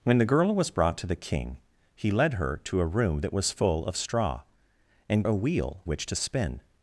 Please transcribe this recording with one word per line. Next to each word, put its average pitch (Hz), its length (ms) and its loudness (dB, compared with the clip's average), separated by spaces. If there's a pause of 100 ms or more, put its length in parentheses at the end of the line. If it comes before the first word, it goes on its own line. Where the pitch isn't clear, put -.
When 123 140 6
the 117 80 6
girl 165 300 4
was 185 160 0
brought 85 280 2
to - 80 -8
the 87 80 0
king, 64 420 -4 (380)
he - 140 -2
led 127 240 2
her 76 300 -4
to - 160 -2
a 87 60 4
room 82 360 0
that - 100 -4
was 95 200 -2
full 82 340 0
of - 100 -6
straw, 85 460 -2 (680)
and 107 160 2
a 110 100 2
wheel 95 520 -2
which 78 200 -4
to - 100 -6
spin. - 460 -4 (200)